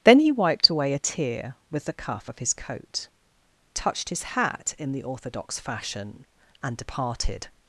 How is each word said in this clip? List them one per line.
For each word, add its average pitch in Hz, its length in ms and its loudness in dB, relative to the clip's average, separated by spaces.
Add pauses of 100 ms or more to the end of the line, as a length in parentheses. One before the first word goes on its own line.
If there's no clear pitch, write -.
Then 247 160 12
he 311 120 6
wiped 196 380 4
away 143 240 2
a 143 60 -2
tear 127 560 -4 (140)
with 151 160 -4
the - 80 -4
cuff - 360 -8
of - 100 -12
his - 160 -2
coat, - 540 -8 (680)
touched - 360 -4
his 170 140 -6
hat - 540 -2
in 139 140 -4
the 135 120 -6
orthodox 123 560 -8
fashion 107 680 -8 (380)
and 123 140 -6
departed. - 720 -4 (200)